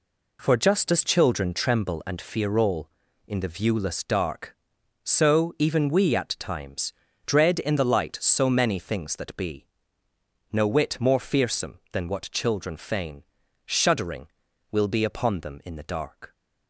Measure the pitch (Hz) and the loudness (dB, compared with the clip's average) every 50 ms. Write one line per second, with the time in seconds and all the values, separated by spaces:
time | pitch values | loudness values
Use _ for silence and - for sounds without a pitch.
0 | _ _ _ _ _ _ _ _ - - 127 117 - 190 202 - - - 175 - | _ _ _ _ _ _ _ _ 2 2 2 4 4 2 2 2 0 0 0 0
1 | - - - 175 160 127 117 - 95 90 90 - - 131 120 113 101 90 85 80 | 0 0 4 4 4 4 4 2 -2 -2 -2 -2 0 2 2 2 2 0 -4 -4
2 | - 92 92 87 - - - 113 104 101 104 110 113 101 90 80 76 _ _ _ | -4 -6 -8 -8 -8 -6 -2 -2 -2 2 2 2 2 2 2 -2 -6 _ _ _
3 | _ _ _ _ _ - 104 98 92 87 82 - 107 113 113 113 95 90 - - | _ _ _ _ _ -6 -4 -4 -4 -4 -4 0 0 2 2 2 0 -2 -4 -6
4 | - - 113 98 90 80 - - - - _ _ _ _ _ _ _ _ _ _ | -4 -2 0 0 0 0 -4 -8 -12 -16 _ _ _ _ _ _ _ _ _ _
5 | _ - - - 160 147 147 165 165 170 - _ 151 156 143 160 147 139 143 185 | _ -4 0 2 4 4 6 4 2 0 0 _ 0 2 2 2 0 2 2 2
6 | 202 160 117 95 - _ - _ - - 90 76 71 69 69 - - - _ _ | 2 4 2 0 -2 _ -10 _ -6 -6 -6 -6 -8 -10 -10 -10 -10 -10 _ _
7 | _ _ _ _ _ - 143 147 156 175 180 180 - 147 151 139 131 123 120 107 | _ _ _ _ _ 2 4 4 4 4 2 0 0 0 2 2 2 2 2 2
8 | 87 - - - - - - - 135 131 127 127 123 117 98 90 - - 110 95 | 0 -2 -8 -6 -4 -2 0 2 2 2 4 2 2 2 0 -4 -4 -4 -4 -4
9 | 78 76 - - - - - - 95 85 71 69 _ _ _ _ _ _ _ _ | -4 -8 -10 -10 -10 -12 -6 -4 -4 -4 -6 -10 _ _ _ _ _ _ _ _
10 | _ _ _ _ _ _ _ _ _ _ - 107 107 104 107 147 147 - - - | _ _ _ _ _ _ _ _ _ _ 0 0 2 4 4 2 0 0 -4 0
11 | 117 127 135 123 - - - 139 127 110 - - - 76 - _ _ _ - 101 | 2 2 2 2 0 0 0 0 2 0 -2 -6 -8 -10 -12 _ _ _ -4 -4
12 | 87 85 98 95 - - - - - 120 110 95 - 90 82 - - - 110 101 | -2 -2 -6 -6 -6 -8 -8 -2 -2 0 -2 -2 -4 -8 -8 -8 -6 -6 -4 -4
13 | 87 78 73 71 _ _ _ _ _ _ _ _ _ - - - - 170 165 127 | -4 -6 -10 -14 _ _ _ _ _ _ _ _ _ -4 -2 0 2 2 2 0
14 | 98 85 78 64 73 _ _ _ _ _ _ _ _ _ - 107 104 101 104 113 | -2 -6 -6 -10 -12 _ _ _ _ _ _ _ _ _ 0 0 0 2 2 0
15 | 107 104 _ - - 117 101 87 - 76 69 - _ - 82 76 73 - 90 80 | 0 -2 _ -2 -2 0 0 -2 -6 -8 -12 -12 _ -12 -12 -12 -8 -6 -6 -6
16 | 76 69 _ _ - - _ _ _ _ _ _ _ | -6 -8 _ _ -20 -20 _ _ _ _ _ _ _